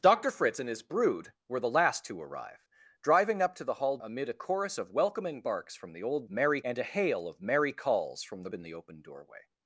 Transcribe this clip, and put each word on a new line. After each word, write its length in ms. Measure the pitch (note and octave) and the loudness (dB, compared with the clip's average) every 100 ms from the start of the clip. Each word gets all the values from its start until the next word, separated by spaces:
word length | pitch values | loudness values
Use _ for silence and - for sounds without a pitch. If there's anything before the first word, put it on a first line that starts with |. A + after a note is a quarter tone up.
Doctor 300 | F#3 A3 C#4 | 8 6 2
Fritz 280 | - C3+ - | 2 0 2
and 80 | B2 | -6
his 140 | A2+ | -6
brood 500 | - F#3+ A3 F2+ F2 _ _ | -4 2 2 2 -6 _ _
were 120 | B2+ | -2
the 100 | A#2 | 2
last 340 | C#3 E3+ - | 4 2 0
to 140 | - F#2 | -8 -10
arrive, 380 | D2 C#2 - - _ _ - _ | -8 -10 -10 -14 _ _ -20 _
driving 360 | C#3+ E3+ G#3 G#3 | 4 6 6 2
up 140 | F3+ | 0
to 100 | - | 0
the 120 | C3 | -4
hall 220 | - C#3 C3+ | 0 0 -2
amid 260 | A2 A#2 C#3 | -6 -6 -6
a 60 | |
chorus 460 | A2+ - F#3+ G3 - | -6 -2 -2 -2 -4
of 100 | F#2 | -2
welcoming 520 | G#2 G3 G#3 F#3 C#3 | 2 2 0 -6 -4
barks 340 | B2 F#2+ - - | -2 -2 -4 -16
from 160 | F#2 | -14
the 100 | E2 | -6
old 240 | A2+ D3 A2+ | -2 -2 -2
merry 300 | G2+ C#3+ D3 | 0 2 2
and 120 | B2 B2 | -2 -4
a 60 | |
hail 460 | - G3 F#3 G2+ E2+ | -2 0 0 0 -4
of 120 | D#2 | -8
merry 300 | G2+ C#3+ C#3+ | 0 2 2
calls 520 | - C#3 G#2 D2 B1+ | 0 2 2 0 -8
from 200 | - G2 | -12 -10
the 60 | F#2 | -8
in 100 | F#2 | -10
the 100 | E2 | -10
open 280 | E2 E2 D#2 | -12 -14 -18
doorway. 380 | C#2+ C#2+ C#2+ G#1+ _ _ | -16 -16 -16 -20 _ _